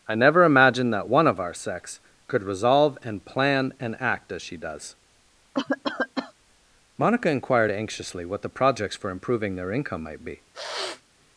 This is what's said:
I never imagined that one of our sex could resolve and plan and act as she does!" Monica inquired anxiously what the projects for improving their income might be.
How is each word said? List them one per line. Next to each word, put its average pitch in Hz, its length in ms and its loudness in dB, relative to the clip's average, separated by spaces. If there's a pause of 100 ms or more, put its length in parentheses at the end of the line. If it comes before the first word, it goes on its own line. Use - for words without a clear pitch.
I 110 80 -2
never 151 280 6
imagined 131 500 6
that 95 160 -4
one 147 200 4
of 123 120 2
our 87 140 -6
sex - 460 -10 (280)
could 113 160 -2
resolve 127 600 2
and 107 220 -8
plan 135 540 0
and 113 220 -6
act 113 300 -4
as 87 100 -8
she - 140 -12
does!" 78 400 -12 (2000)
Monica 196 320 2
inquired 120 420 2
anxiously 98 560 -6
what 95 160 -6
the - 80 -8
projects 117 460 0
for 101 160 -6
improving 101 460 -4
their 90 160 -6
income 101 320 -6
might 76 240 -12
be. 73 160 -14 (960)